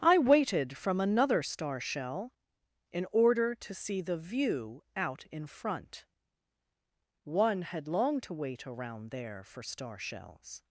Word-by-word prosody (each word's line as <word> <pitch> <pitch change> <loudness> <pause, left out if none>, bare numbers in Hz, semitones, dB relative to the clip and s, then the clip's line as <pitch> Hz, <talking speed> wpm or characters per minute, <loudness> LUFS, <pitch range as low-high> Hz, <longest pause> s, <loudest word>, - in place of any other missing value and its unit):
I 340 +3 +10
waited 255 - +5
from 190 -1 0
another 210 - +4
star 140 -2 -4
shell 145 - -4 0.6
in 175 +1 -2
order 235 +1 +6
to 230 -4 -11
see 195 0 -3
the 175 -1 -2
view 160 - -2
out 180 -9 -3
in 155 -1 -8
front. 145 - -7 1.2
One 200 +5 +2
had 165 -3 -7
long 245 - +2
to 185 - -9
wait 140 -6 -6
around 120 -3 -9
there 115 -7 -8
for - - -14
star - - -8
shells. - - -10
175 Hz, 140 wpm, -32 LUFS, -, 1.2 s, I